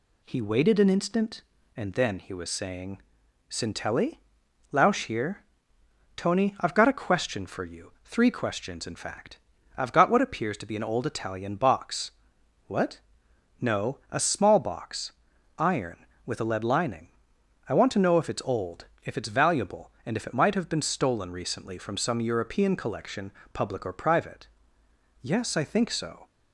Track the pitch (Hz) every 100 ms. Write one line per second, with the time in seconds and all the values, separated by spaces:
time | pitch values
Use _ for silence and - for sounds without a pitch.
0 | _ _ - 131 101 110 170 208 196 190
1 | - 233 220 - _ _ _ - 101 107
2 | 123 92 - 92 85 - 95 90 95 98
3 | _ _ _ _ _ - 113 101 110 123
4 | 262 - _ _ _ _ _ 139 151 -
5 | - 113 143 202 _ _ _ _ _ _
6 | _ - 170 180 202 196 - 214 240 269
7 | - 180 - 104 92 - 87 82 80 _
8 | - - 240 - 113 - - 87 - 85
9 | - - - - _ _ _ - 120 156
10 | 185 240 262 - 110 101 110 107 110 113
11 | 135 - 95 95 98 101 131 113 - -
12 | - _ _ _ _ _ _ 101 262 -
13 | _ _ _ _ _ _ 120 104 110 139
14 | _ 127 - - 202 208 104 82 - -
15 | - _ _ _ _ - 165 165 85 -
16 | _ _ - 113 113 110 113 143 170 80
17 | 82 _ _ _ _ _ - 139 254 214
18 | 180 170 - 107 - 120 90 85 - _
19 | - 127 110 107 156 160 95 82 - _
20 | - 107 - 120 180 196 165 160 - -
21 | 139 117 90 90 87 - 95 90 - 98
22 | - 117 113 117 113 - 196 185 117 87
23 | - - 98 - - - 107 95 92 -
24 | 156 165 82 - - _ _ _ _ _
25 | _ _ 120 208 233 - 139 208 233 -
26 | 82 82 - _ _